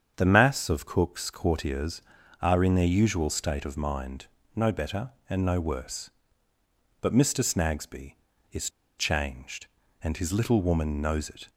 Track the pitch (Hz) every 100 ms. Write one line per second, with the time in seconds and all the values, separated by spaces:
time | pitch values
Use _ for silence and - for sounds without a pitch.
0 | _ - 92 104 131 - - 78 - -
1 | 87 - - - 90 80 76 69 80 -
2 | _ - - - 87 90 92 92 87 92
3 | 110 95 78 - - 71 73 69 73 69
4 | 65 67 - _ _ - 113 92 76 98
5 | 127 _ _ 95 92 90 80 65 - -
6 | - _ _ _ _ _ _ _ _ _
7 | 95 107 143 - 123 98 80 76 - 67
8 | 69 _ _ _ _ 78 - _ _ _
9 | - 78 71 64 - - - _ _ _
10 | 82 78 85 101 117 113 87 82 76 73
11 | 76 78 76 - -